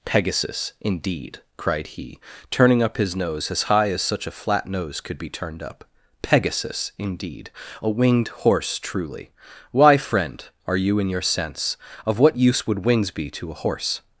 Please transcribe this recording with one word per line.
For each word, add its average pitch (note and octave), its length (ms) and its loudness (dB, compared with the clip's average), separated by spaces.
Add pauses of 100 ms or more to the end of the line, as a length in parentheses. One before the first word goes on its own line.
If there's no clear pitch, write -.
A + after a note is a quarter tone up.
"Pegasus, - 760 -2
indeed!" F2 600 -4 (160)
cried D#2 280 -2
he, - 320 -12 (320)
turning B2 320 6
up A2+ 160 0
his F#2 180 0
nose E2 360 -4
as F2+ 120 -2
high G#2+ 280 4
as F2 100 -2
such - 240 -2
a - 60 -6
flat - 340 -2
nose F2+ 340 -4
could D2 200 -8
be D#2+ 100 -8
turned E2 320 -8
up - 240 -12 (380)
"Pegasus, - 720 0
indeed! F2+ 540 -8 (300)
A A2 80 2
winged A#2+ 400 4
horse, - 500 2
truly! D#2 520 -6 (400)
Why, C#3+ 260 8
friend, F2 460 -2 (220)
are F#2 120 0
you G2 220 2
in G2 100 0
your F#2 120 -2
sense? - 560 -4 (280)
Of G#2+ 140 0
what D3 160 6
use B2 300 2
would G2 200 -2
wings A2+ 260 2
be D2 200 -6
to E2 200 -10
a D#2 40 -10
horse? - 460 -4 (180)